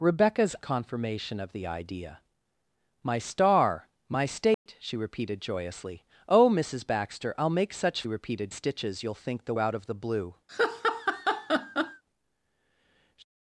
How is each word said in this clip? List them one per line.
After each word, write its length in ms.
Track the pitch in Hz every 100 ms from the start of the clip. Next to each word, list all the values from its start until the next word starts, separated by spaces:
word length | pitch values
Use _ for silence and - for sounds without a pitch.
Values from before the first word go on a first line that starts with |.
Rebecca's 540 | 165 165 214 214 214 -
confirmation 760 | - 127 117 123 113 107 - 107
of 140 | 98
the 120 | 104 90
idea. 540 | 85 87 92 82 76 _ _ _ _ _ _ _ _
"My 160 | 131 117
star, 680 | - - 190 190 117 82 _ _ _
my 200 | 131 139
state!" 480 | - 226 220 - -
she 160 | - 117
repeated 460 | 110 - 107 101
joyously. 640 | - 95 87 - 95 87 _ _ -
"Oh, 200 | 208 247
Missus 340 | 190 151 127
Baxter, 500 | - 110 101 - 120 -
I'll 140 | 156
make 240 | 170 196
such 300 | - 180 - 117
repeated 460 | 107 - 107 101
stitches 540 | - 143 - 110 92
you'll 180 | 113 104
think 240 | - 123
the 80 | - 113
out 160 | 110
of 120 | 110 -
the 100 | 104
blue!" 400 | 117 113 90 - _ - 466 - 453 453 - 381 381 427 - 311 - - 330 - _ _ _ _ _ _ _ _ _ _ _ _ _ _